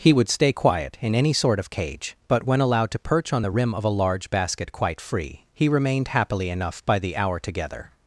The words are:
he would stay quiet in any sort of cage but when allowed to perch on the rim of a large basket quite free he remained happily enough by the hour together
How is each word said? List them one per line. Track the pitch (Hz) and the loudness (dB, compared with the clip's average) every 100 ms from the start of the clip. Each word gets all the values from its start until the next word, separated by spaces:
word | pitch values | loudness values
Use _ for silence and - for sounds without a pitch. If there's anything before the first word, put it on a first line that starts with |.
he | 160 | 6
would | 139 110 | 6 2
stay | - 143 | 2 0
quiet | - 131 87 67 - | 4 2 2 -6 -6
in | 113 | 0
any | 113 151 | 2 2
sort | 143 135 101 | 2 2 0
of | - | -2
cage | - 80 - - - _ | -6 -6 -6 -14 -14 _
but | 120 | 0
when | 123 131 | 2 2
allowed | 131 117 113 | 2 2 0
to | - | -4
perch | - 160 - | 0 0 0
on | 135 | -2
the | 101 | 0
rim | 107 123 | 0 0
of | 104 | 0
a | 107 | -2
large | 101 92 92 - | 2 0 0 -2
basket | 98 90 - 87 | -2 -2 -4 -8
quite | - 95 80 | -4 -4 -4
free | - 104 71 - _ | -6 -6 -6 -12 _
he | _ 151 | _ 2
remained | 143 135 135 131 | 2 2 0 0
happily | 131 110 101 90 | 0 0 -2 -2
enough | 90 87 - - | -4 -4 -4 0
by | 104 | 0
the | 92 87 | 0 -2
hour | 98 90 | -2 -2
together | - 90 78 113 - _ | -6 -6 -8 -10 -16 _